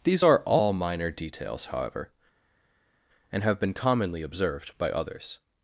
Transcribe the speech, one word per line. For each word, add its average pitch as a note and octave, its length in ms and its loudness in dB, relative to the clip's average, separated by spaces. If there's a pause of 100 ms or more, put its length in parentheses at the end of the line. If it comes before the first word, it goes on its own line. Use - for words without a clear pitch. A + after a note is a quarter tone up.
These F3+ 220 4
are D#3+ 200 8
all G#2+ 300 4
minor F2 380 -2
details, D2+ 560 -8
however, - 440 -6 (1200)
and G2+ 140 -4
have G#2 160 2
been G2 140 0
commonly G#2+ 480 0
observed D#2 560 -4
by E2 120 0
others. - 500 -6 (240)